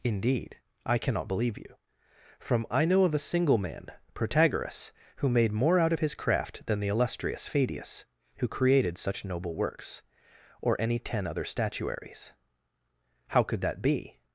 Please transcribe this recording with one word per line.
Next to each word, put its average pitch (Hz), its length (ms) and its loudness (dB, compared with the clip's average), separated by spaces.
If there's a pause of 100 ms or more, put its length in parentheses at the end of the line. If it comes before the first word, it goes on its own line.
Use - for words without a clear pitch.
Indeed, 110 540 -2 (280)
I 120 120 2
cannot 104 300 0
believe 107 300 -2
you; - 180 -16 (640)
from 117 320 0
I 139 140 2
know 185 200 6
of 160 80 2
a 147 60 2
single 160 380 4
man, 82 300 -4 (260)
Protagoras, 117 800 0 (260)
who 139 120 2
made 117 220 4
more 139 280 4
out 165 140 4
of 165 80 0
his 151 160 0
craft - 520 -2
than 104 140 0
the 101 80 0
illustrious 104 600 -2
Pheidias, - 580 -2 (320)
who 120 120 -2
created 127 500 2
such - 260 -4
noble 90 300 -4
works, - 480 -4 (580)
or 117 200 2
any 117 180 0
ten 101 280 -2
other 82 180 -2
statuaries. - 920 -4 (920)
How 127 140 4
could 104 200 -2
that 90 200 -4
be? 135 380 -2 (140)